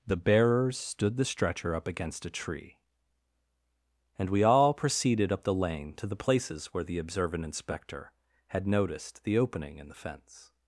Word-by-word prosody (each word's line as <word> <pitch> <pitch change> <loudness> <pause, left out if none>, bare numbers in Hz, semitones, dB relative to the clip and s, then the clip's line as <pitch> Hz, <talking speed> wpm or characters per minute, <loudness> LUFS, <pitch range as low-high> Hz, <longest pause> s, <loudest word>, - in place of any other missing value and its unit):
The 95 -3 +1
bearers 120 +7 +4
stood 105 -3 -2
the 135 - +2
stretcher 85 -8 -1
up 80 - -6
against - - -6
a - - -6
tree - - -9 1.4
and 95 - -2
we 100 +2 +3
all 140 +6 +8
proceeded 125 -8 +2
up 95 -1 -2
the 100 - +2
lane 80 -5 -3
to - - -9
the 105 - -5
places 110 - 0
where - - -5
the 85 0 -5
observant 85 0 -3
inspector 75 -1 -9 0.4
had 95 0 -4
noticed 100 -4 -1
the 105 - 0
opening 80 - -1
in 70 0 -17
the 75 - -18
fence. - - -14
100 Hz, 170 wpm, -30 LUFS, 85-120 Hz, 1.4 s, all